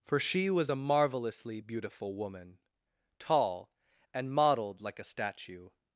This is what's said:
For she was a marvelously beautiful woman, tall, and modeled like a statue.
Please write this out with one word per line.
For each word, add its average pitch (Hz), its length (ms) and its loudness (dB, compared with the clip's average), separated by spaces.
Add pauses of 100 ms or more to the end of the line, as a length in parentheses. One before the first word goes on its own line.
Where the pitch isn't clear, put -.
For - 180 0
she 190 300 0
was 170 220 2
a 143 80 0
marvelously 131 800 0
beautiful 107 580 -6
woman, 95 440 -8 (580)
tall, 104 540 0 (420)
and 131 180 -4
modeled 131 480 4
like 104 200 -8
a 104 40 -12
statue. 95 680 -8 (240)